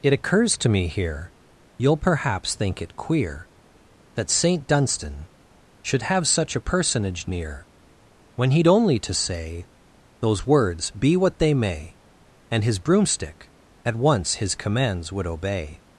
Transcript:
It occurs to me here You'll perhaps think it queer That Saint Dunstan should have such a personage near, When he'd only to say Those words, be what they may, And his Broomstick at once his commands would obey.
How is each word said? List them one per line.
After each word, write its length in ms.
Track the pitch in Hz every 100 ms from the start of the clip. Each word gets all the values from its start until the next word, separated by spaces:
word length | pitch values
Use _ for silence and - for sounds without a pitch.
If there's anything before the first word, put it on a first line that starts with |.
It 100 | 143
occurs 440 | 135 - 190 233 -
to 120 | 120
me 180 | 98 87
here 460 | 101 85 76 87 - _ _ _ -
You'll 200 | 127 156
perhaps 580 | - 156 139 95 -
think 260 | - 101 92
it 140 | 85
queer 540 | - - 160 90 73 - _ _ _ - _ _
That 140 | - 110
Saint 380 | - 170 180 135
Dunstan 600 | 147 131 - 73 71 76 _ _ - _ _
should 200 | - 131
have 240 | - 190 156
such 280 | - 156
a 60 | 127
personage 640 | - 185 170 123 98 87 -
near, 400 | 90 80 73 - _ - _ _ _ _
When 160 | - 127
he'd 160 | 151 165
only 320 | 202 220 117
to 140 | -
say 520 | 87 - 87 82 85 - _ _ - _ _
Those 280 | 113 104 127
words, 440 | 147 101 80 -
be 240 | 101 131
what 240 | 180 185 -
they 140 | 160
may, 440 | 139 107 78 80 - - _ - _ _
And 140 | 117
his 160 | 110 101
Broomstick 760 | 151 196 196 - 78 - - _ _ - 117
at 100 | 113
once 380 | 143 123 85
his 220 | - 101 -
commands 540 | 107 110 131 90 82
would 160 | 98 87
obey. 560 | 82 95 98 76 82 _